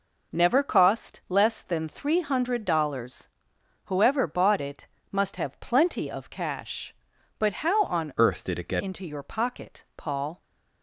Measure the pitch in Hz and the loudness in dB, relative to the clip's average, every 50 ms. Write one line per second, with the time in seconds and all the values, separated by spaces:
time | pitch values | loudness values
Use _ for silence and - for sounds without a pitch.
0 | _ _ _ _ _ _ - 165 170 175 202 277 285 - - 202 180 185 226 - | _ _ _ _ _ _ 0 2 2 4 4 2 0 4 4 6 6 6 4 2
1 | - - - - _ _ 185 196 202 226 - - - - 175 160 160 156 - - | -6 -18 -20 -20 _ _ 2 4 4 4 2 -4 -6 -4 -2 -2 -2 -4 -8 -6
2 | - 285 320 359 302 - 277 254 247 247 247 233 208 185 165 156 151 151 143 131 | -2 0 0 0 0 0 0 0 0 0 -2 -2 0 0 2 2 2 0 -2 -6
3 | 120 127 - - - _ _ _ _ _ _ _ _ _ _ _ _ - 190 185 | -6 -8 -12 -18 -20 _ _ _ _ _ _ _ _ _ _ _ _ -4 0 4
4 | 202 247 277 294 208 151 _ 175 180 202 208 180 143 143 139 - - _ _ _ | 4 4 4 2 -2 0 _ 2 2 2 2 2 -2 -6 -8 -12 -20 _ _ _
5 | _ _ - 196 196 - - - 160 135 _ _ - - 233 262 330 339 - 240 | _ _ -2 -2 -2 -2 -2 -4 -4 -4 _ _ -6 2 4 4 4 2 0 -4
6 | 160 127 107 135 - - - 190 175 156 139 - - - - - - - _ _ | -6 -4 -6 -8 -8 -10 -8 -4 -4 -4 -4 -6 -8 -10 -10 -10 -12 -14 _ _
7 | _ _ _ _ _ _ _ _ 220 208 196 - - 320 392 440 - - 175 170 | _ _ _ _ _ _ _ _ -2 -2 -2 -2 -2 0 2 2 2 2 0 -2
8 | 160 151 - - 117 104 87 - - - 87 - 87 - 139 131 104 95 92 - | -2 -2 2 2 2 2 2 -2 -6 -6 -4 -4 -4 -2 -2 -2 -2 -4 -8 -8
9 | 196 156 147 143 139 - - 220 233 247 _ - 120 - _ - - _ _ - | -10 -8 -8 -10 -10 -8 -4 -2 -2 -2 _ -10 -14 -14 _ -20 -20 _ _ -10
10 | - 156 143 139 139 151 175 _ _ _ _ _ _ _ _ _ | -6 -4 -2 -2 -4 -6 -8 _ _ _ _ _ _ _ _ _